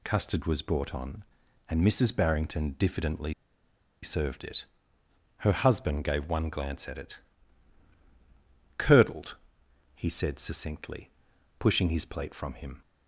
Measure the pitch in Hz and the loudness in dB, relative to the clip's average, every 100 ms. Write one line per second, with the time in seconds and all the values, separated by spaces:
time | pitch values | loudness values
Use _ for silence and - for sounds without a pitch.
0 | - 101 - 85 - 76 - 76 67 65 | -2 -2 0 -2 0 -2 0 -2 -2 -6
1 | 65 71 - _ _ _ - 80 95 - | -8 -12 -16 _ _ _ -4 4 4 6
2 | 120 - 82 78 78 80 76 69 95 - | 4 4 2 2 -2 -2 -4 0 -2 0
3 | 78 76 76 78 _ _ _ _ _ _ | -4 -4 -6 -8 _ _ _ _ _ _
4 | - 90 71 - - - - _ _ _ | -2 0 -2 -4 -8 -8 -10 _ _ _
5 | _ _ _ _ 107 92 135 110 - 73 | _ _ _ _ 0 4 2 2 0 -2
6 | 71 73 78 82 80 76 71 69 - 69 | -2 -2 -2 -2 -2 -4 -6 -6 -8 -10
7 | - - _ _ _ _ _ _ _ _ | -14 -18 _ _ _ _ _ _ _ _
8 | _ _ _ - _ _ _ - - 143 | _ _ _ -20 _ _ _ -6 6 8
9 | - 76 - - _ _ _ _ _ _ | 8 0 -14 -16 _ _ _ _ _ _
10 | 85 - 80 71 - 80 78 73 - - | 0 0 0 -2 0 0 0 -6 -12 -14
11 | - _ _ _ _ _ 113 - 90 80 | -16 _ _ _ _ _ 0 2 0 0
12 | - 73 73 - 73 - 69 65 _ _ | -4 -6 -8 -8 -10 -10 -14 -14 _ _